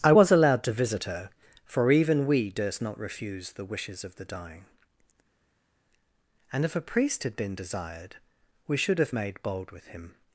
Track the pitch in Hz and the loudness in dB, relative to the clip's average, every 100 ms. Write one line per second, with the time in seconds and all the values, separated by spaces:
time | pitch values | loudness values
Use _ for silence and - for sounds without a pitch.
0 | 156 156 190 175 151 123 - 110 120 107 | 8 8 8 8 6 4 0 -2 -2 -2
1 | - 87 98 _ _ _ _ - 123 151 | -4 -8 -10 _ _ _ _ 0 4 4
2 | 160 151 139 143 104 95 101 - 110 110 | 4 0 2 0 0 -4 -4 -4 -8 -8
3 | 104 - 107 98 90 - 95 110 - 92 | -10 -8 -10 -10 -12 -12 -10 -10 -10 -12
4 | 95 - 92 92 85 78 98 _ _ _ | -14 -14 -12 -12 -12 -16 -20 _ _ _
5 | _ _ _ _ _ _ _ _ _ _ | _ _ _ _ _ _ _ _ _ _
6 | _ _ _ _ _ 131 156 165 - 233 | _ _ _ _ _ -4 -2 -4 -4 -2
7 | 285 - 127 - 101 95 92 98 85 82 | -2 -4 -8 -6 -6 -6 -8 -8 -8 -12
8 | 90 - _ _ _ _ - 147 - 175 | -16 -20 _ _ _ _ -6 -2 0 0
9 | 147 117 101 98 107 95 92 85 - 85 | 0 0 -4 -6 -6 -6 -8 -16 -18 -16
10 | 85 _ _ | -16 _ _